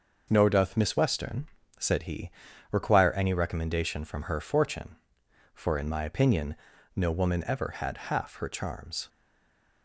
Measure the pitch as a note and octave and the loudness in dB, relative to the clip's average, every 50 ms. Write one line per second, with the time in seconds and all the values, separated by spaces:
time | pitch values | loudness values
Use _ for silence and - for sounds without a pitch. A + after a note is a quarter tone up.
0 | _ _ _ _ _ _ A2 G#2+ G#2 G#2 G2 G2 F#2+ - - A2+ G#2+ - - D3 | _ _ _ _ _ _ 4 6 6 6 6 4 4 4 2 0 0 2 2 0
1 | D#3+ - - - - - - B2 D3 - - _ _ _ _ _ - - F2+ D#2 | 0 0 0 -6 -6 -6 -6 -8 -8 -8 -16 _ _ _ _ _ -2 0 0 0
2 | - - D#2+ - - - - - - - - - - _ - G2+ - - G#2+ G2 | 0 -4 -8 -8 -8 -12 -14 -20 -20 -20 -20 -20 -10 _ -2 -2 2 6 6 8
3 | F#2 E2+ - F#2+ F#2+ F#2+ F#2 F2 E2+ - - E2 E2 D#2+ D#2+ E2 E2 - - D#2+ | 8 6 4 2 0 0 2 0 -2 -2 -2 -4 -2 0 0 0 -2 -2 -4 -8
4 | D2+ - - D2+ D2+ - E2 D2+ - - - D3+ D3+ - - - - - - _ | -8 -6 -6 -8 -4 -4 -4 -6 -4 -2 0 0 0 0 -4 -12 -12 -14 -18 _
5 | _ _ _ _ _ _ _ _ _ _ _ - - F2 D#2 C#2+ C#2+ D2+ D#2 D#2 | _ _ _ _ _ _ _ _ _ _ _ -6 -2 -2 -2 -2 -2 -4 -4 -4
6 | D#2 D#2 - - C3 C3+ G#2+ D#2+ C#2+ D2 D2+ - - - _ - _ _ _ G2 | -4 -6 0 2 4 4 4 2 0 -4 -8 -12 -16 -20 _ -20 _ _ _ -2
7 | F2+ E2+ D#2+ F2 F#2 F2+ F2 F2 - - B2+ - - - - - - C2+ - - | 0 0 0 0 0 0 0 0 -2 -4 -4 -4 -4 -6 -6 -6 -6 -6 -6 -8
8 | - - D#3 - - - - - - - - - G2+ E2+ C2 - - - - - | -6 -4 -4 -4 -4 -6 -8 -8 -8 -8 -6 -6 -6 -6 -6 -8 -12 -10 -10 -10
9 | - - _ _ _ _ _ _ _ _ _ _ _ _ _ _ | -10 -12 _ _ _ _ _ _ _ _ _ _ _ _ _ _